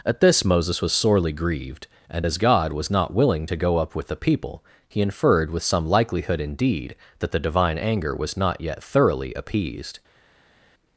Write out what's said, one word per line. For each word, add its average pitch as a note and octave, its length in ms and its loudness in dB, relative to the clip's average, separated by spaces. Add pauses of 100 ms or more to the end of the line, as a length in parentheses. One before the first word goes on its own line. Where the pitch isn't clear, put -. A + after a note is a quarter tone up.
At A2 140 -2
this F3+ 240 4
Moses F2 380 2
was F2 120 0
sorely G2 380 2
grieved, D2+ 560 -6 (220)
and E2 160 -4
as E2 140 -2
God F#2+ 340 4
was D2+ 180 -6
not F#2+ 240 0
willing F#2 340 2
to F2+ 100 -4
go E2+ 220 2
up D#2+ 180 -2
with D#2 120 -6
the - 80 -6
people, - 480 -2 (240)
he G#2+ 140 -2
inferred G2 480 2
with E2 140 -4
some E2 240 0
likelihood F2 520 0
indeed D2+ 560 -4 (240)
that - 120 -4
the E2+ 80 -2
Divine E2 380 0
anger F#2+ 360 -2
was D2+ 240 -6
not F#2 240 -2
yet D#2+ 220 -8
thoroughly C#2+ 500 0
appeased. C2+ 640 -6 (1000)